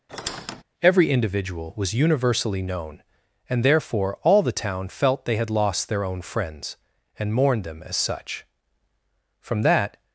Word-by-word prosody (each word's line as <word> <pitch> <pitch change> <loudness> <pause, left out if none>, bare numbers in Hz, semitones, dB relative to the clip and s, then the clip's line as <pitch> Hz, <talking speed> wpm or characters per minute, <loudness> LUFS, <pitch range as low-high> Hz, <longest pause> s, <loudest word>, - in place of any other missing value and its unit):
Every 180 -1 +7
individual 95 -9 -2
was 100 -1 -2
universally 120 -8 +2
known, 85 -5 -7 0.5
and 125 -1 0
therefore 115 -9 +2
all 205 +1 +7
the - - -1
town 95 -3 -4
felt 135 +3 0
they 115 -3 -1
had 115 -1 -2
lost 105 -4 0
their 100 -2 -2
own 95 -1 -5
friends, 80 -4 -6 0.4
and 105 0 -3
mourned 130 -4 +2
them 80 -1 -11
as - - -6
such. - - -2 0.9
From 105 - -3
that 100 -2 +2
105 Hz, 140 wpm, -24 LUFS, 95-125 Hz, 0.9 s, Every